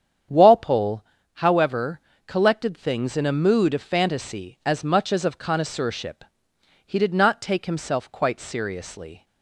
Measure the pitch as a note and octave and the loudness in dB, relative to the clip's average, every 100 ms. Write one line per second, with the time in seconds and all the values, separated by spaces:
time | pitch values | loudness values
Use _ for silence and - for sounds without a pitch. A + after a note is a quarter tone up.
0 | _ _ _ C#3+ G3+ A3+ - A#2+ G#2 G#2+ | _ _ _ 8 8 8 2 0 0 -6
1 | _ _ _ - E3+ E3+ D#3 B2 B2+ E3 | _ _ _ -2 0 2 0 -2 -6 -8
2 | _ _ - F#3 G#3 A3 A3+ E3+ D#3 A#2+ | _ _ -6 2 2 2 -6 -6 -4 -2
3 | B2+ D#3 D3 C#3+ F3 A3+ F3 C3+ - F3 | -2 -2 -2 0 2 4 2 0 -4 -2
4 | F3+ C#3 - G#2+ F#2 - C#3+ D3+ D3+ F#3 | 0 -4 -8 -12 -12 -8 -4 -2 0 0
5 | - G3 E3 - - D#3+ D#3 - B2 - | 0 -2 -4 -6 -4 -4 -4 -4 -6 -6
6 | F2 - - _ _ _ _ _ _ G3+ | -12 -14 -20 _ _ _ _ _ _ -2
7 | G3+ F3+ G3+ - - F#3+ - E3 - C3 | 0 2 2 0 -4 -4 -2 -8 -4 -4
8 | - - C3+ A#2 - A#2+ G#2 F#2 - - | -4 -2 -2 -2 -8 -6 -6 -8 -12 -16
9 | E2 E2+ _ _ | -16 -18 _ _